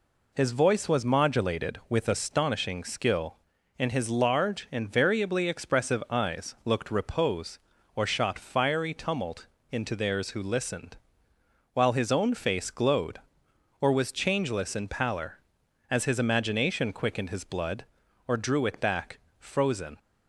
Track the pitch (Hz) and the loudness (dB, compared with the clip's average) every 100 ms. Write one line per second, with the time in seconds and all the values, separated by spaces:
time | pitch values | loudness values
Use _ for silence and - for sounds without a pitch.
0 | _ _ _ - 131 123 165 208 - 151 | _ _ _ -2 0 4 4 4 2 0
1 | 117 135 151 127 92 82 95 - - 113 | 4 4 4 2 0 -2 -4 -8 -2 0
2 | - 101 - 151 151 110 - 90 - - | 2 -2 0 0 0 -2 -4 -6 -8 -2
3 | 123 90 80 - _ _ _ - 127 131 | 2 2 -2 -10 _ _ _ -4 -2 0
4 | 113 117 123 131 196 196 - 123 110 120 | 0 2 4 4 0 -4 -6 -6 0 2
5 | 160 220 202 180 175 170 - 131 - 120 | 4 2 0 -2 -2 -6 0 0 2 -2
6 | - 120 101 82 - - - 110 - 107 | 0 0 0 -4 -10 -8 0 0 2 -2
7 | - - 165 87 80 - _ _ _ - | 0 0 0 0 -8 -16 _ _ _ -2
8 | 104 - 110 - - 131 131 156 160 156 | -2 0 0 -2 -2 0 2 0 -4 -4
9 | - 151 87 82 - _ _ 120 107 104 | -4 -2 -4 -8 -16 _ _ -6 -4 -2
10 | 104 98 95 110 98 123 - 90 92 - | 0 0 -2 -6 -2 -2 -2 -10 -12 -20
11 | _ _ _ _ _ _ _ - 127 123 | _ _ _ _ _ _ _ 2 4 4
12 | 113 139 220 240 113 92 - - 123 139 | 2 2 2 0 0 0 -4 0 2 2
13 | 82 - _ _ _ _ _ _ 139 135 | -2 -10 _ _ _ _ _ _ 2 4
14 | 127 - 185 196 160 107 92 107 101 - | 2 0 0 0 0 -2 -2 -4 -6 -2
15 | 127 92 80 - _ _ _ _ _ 123 | -2 -2 -6 -12 _ _ _ _ _ 0
16 | 139 120 117 117 110 107 147 - 117 - | 0 0 2 2 2 0 0 0 -4 -2
17 | 117 - 92 98 - 90 82 98 - _ | -4 -4 -6 -8 -6 -4 -4 -4 -10 _
18 | _ _ - 117 110 143 117 - 107 92 | _ _ -4 -4 0 0 0 0 -2 -2
19 | - - _ _ - - 139 107 78 - | -6 -18 _ _ -6 0 0 -2 -6 -12
20 | _ _ | _ _